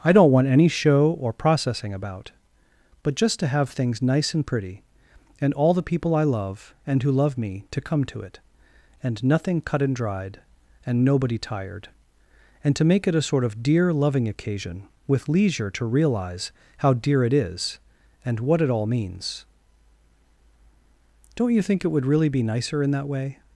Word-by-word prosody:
I 170 +2 +6
don't 185 -8 +9
want 130 0 +5
any 140 +6 +7
show 150 0 +4
or 120 -4 -3
processing 125 -6 0
about, 95 -1 -11 0.7
but 150 - -1
just 225 +10 +1
to 175 - -1
have 145 -1 0
things 120 -4 -3
nice 135 +6 +1
and 155 -4 -1
pretty, 100 -5 -6 0.6
and 140 0 +1
all 155 +5 +3
the 180 - 0
people 170 0 -1
I 155 - +3
love 105 -8 -3
and 135 -2 0
who 140 - +2
love 140 0 +1
me 100 -4 -7
to 140 - -5
come 155 -2 -1
to - - -11
it, - - -17 0.6
and 115 -3 -4
nothing 160 +5 +1
cut 150 -1 -2
and 135 -1 0
dried, 100 -4 -6 0.5
and 125 0 +2
nobody 130 -4 +2
tired, 100 -1 -10 0.7
and 145 -1 +2
to - - +2
make 185 +5 +3
it 185 - +2
a 160 - +3
sort 135 -3 0
of 115 -1 -6
dear, 165 +7 +3
loving 140 -5 +1
occasion, 100 -3 -8 0.2
with 140 0 0
leisure 160 - +2
to 120 +5 -5
realize 110 - -1 0.3
how 140 -2 +4
dear 130 +2 +1
it 120 +2 +1
is 140 -11 -1 0.5
and 120 -2 -3
what 160 +8 +2
it 150 -5 +2
all 110 -3 -1
means. 100 -5 -5 1.9
Don't 240 +1 +1
you 220 - +4
think 190 -1 -1
it 175 - +1
would 145 -4 0
really 155 +2 +3
be 135 -2 -1
nicer 120 +6 -2
in 140 - +1
that 140 0 -2
way?" 135 -1 -6
135 Hz, 185 wpm, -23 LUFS, 115-155 Hz, 1.9 s, don't